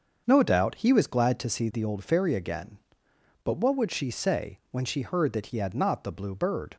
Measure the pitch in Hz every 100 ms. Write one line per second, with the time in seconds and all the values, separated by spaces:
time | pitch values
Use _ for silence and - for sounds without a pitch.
0 | _ _ - 277 - 90 104 - 226 262
1 | 147 123 120 120 120 - 113 113 107 104
2 | - 170 190 107 87 80 - 101 _ _
3 | _ _ _ _ - 120 247 269 214 -
4 | 131 - 196 131 - - _ 127 127 143
5 | 117 180 147 107 - 117 98 98 104 -
6 | 104 90 98 95 185 160 78